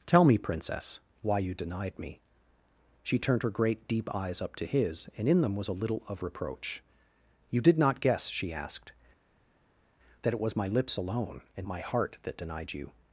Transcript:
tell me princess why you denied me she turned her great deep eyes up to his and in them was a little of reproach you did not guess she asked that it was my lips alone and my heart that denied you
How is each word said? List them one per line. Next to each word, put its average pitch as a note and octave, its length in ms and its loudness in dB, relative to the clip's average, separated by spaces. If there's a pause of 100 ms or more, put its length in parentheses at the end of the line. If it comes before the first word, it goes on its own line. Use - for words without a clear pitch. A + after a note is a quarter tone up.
tell F3 200 8
me B2 120 8
princess - 600 -4 (220)
why G#2 180 2
you F#2 140 -2
denied F2+ 460 -6
me - 220 -10 (800)
she - 160 0
turned B2 240 2
her A#2+ 60 0
great A2 380 0
deep A2+ 260 -2
eyes F#2+ 280 -4
up F#2+ 160 -6
to E2+ 80 -4
his F#2+ 520 0
and G#2+ 100 0
in F3 140 4
them G#2 140 0
was G2+ 120 -4
a F#2 120 -4
little A2+ 280 -2
of F#2+ 160 -6
reproach - 600 -8 (680)
you B2 100 0
did D#3+ 160 8
not C3+ 220 4
guess A#2+ 280 2
she - 260 -4
asked - 400 -8 (1300)
that A2+ 120 2
it A2+ 60 -4
was A2 160 -2
my G2+ 140 0
lips B2+ 260 2
alone F#2+ 460 -4 (160)
and F#2 100 -8
my F#2 160 -6
heart - 420 -2
that - 140 -8
denied D#2+ 380 -8
you C#2 160 -8 (220)